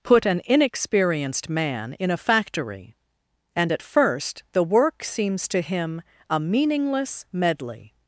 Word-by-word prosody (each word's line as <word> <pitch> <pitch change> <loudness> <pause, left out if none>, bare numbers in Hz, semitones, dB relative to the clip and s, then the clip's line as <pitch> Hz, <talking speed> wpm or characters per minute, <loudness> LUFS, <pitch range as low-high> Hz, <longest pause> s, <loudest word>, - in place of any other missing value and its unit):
Put 240 -3 +6
an 180 -3 +1
inexperienced 190 - +2
man 140 -7 -3
in 185 -1 -1
a 175 - +1
factory, 160 - -1 0.6
and 170 -1 +1
at 160 - -1
first 290 -2 +1
the 180 - +3
work 235 - +3
seems 195 -4 -2
to 185 -2 0
him 165 -1 -4 0.3
a 155 - +1
meaningless 275 - -1
medley. 135 - -3
180 Hz, 135 wpm, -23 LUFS, 160-230 Hz, 0.6 s, Put